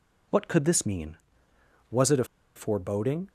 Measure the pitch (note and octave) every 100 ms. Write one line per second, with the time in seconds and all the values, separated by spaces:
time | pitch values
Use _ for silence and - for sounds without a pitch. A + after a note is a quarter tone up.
0 | _ _ _ G3+ - E3 D3 E3+ G#2+ F#2
1 | D#2+ E2 _ _ _ _ _ _ _ A2+
2 | C3+ C#3+ A2+ _ _ - - G2+ F2+ G2+
3 | A#2 D#3 F#3+